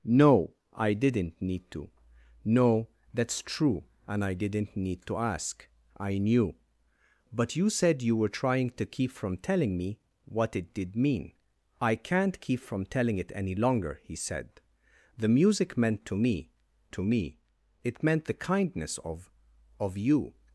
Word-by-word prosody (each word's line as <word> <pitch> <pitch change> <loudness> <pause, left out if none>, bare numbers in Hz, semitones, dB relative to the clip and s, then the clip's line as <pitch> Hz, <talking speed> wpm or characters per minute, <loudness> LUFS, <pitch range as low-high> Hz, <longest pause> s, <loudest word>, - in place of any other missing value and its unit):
"No. 130 +2 +7 0.2
I 105 -2 +1
didn't 100 -9 0
need 90 0 -5
to." - - -11 0.5
"No, 115 -1 +5 0.3
that's - - -1
true, - - +1 0.2
and 100 0 -1
I 95 - -1
didn't 105 +2 -3
need 95 -2 -4
to - - -4
ask. 115 -7 -3 0.3
I 100 0 -3
knew. 105 -2 +3 0.8
But 120 +2 -1
you 190 +7 +3
said 175 -10 +3
you 115 -1 +3
were 110 -1 +1
trying 130 -2 +1
to 125 - -5
keep 130 -1 -2
from 100 -8 -5
telling 165 - 0
me 95 +5 -5 0.3
what 115 +1 -1
it 90 -3 -5
did 95 -1 -6
mean." 125 - +1 0.5
"I 115 -2 +2
can't 185 - 0
keep 130 -1 -2
from 100 -6 -5
telling 115 -1 0
it 90 - -7
any 95 -2 -3
longer," 105 - +1
he - - -12
said. - - -6 0.6
"The 110 -1 +1
music 185 - +5
meant 110 -3 +2
to 95 - -3
me 110 - +1 0.4
to 90 - -4
me 105 - 0 0.5
it 120 +3 -4
meant 155 0 +3
the - - -3
kindness 160 - -1
of 80 +4 -10 0.5
of 100 -1 -3
you." 135 +9 +2
110 Hz, 160 wpm, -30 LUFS, 95-130 Hz, 0.8 s, No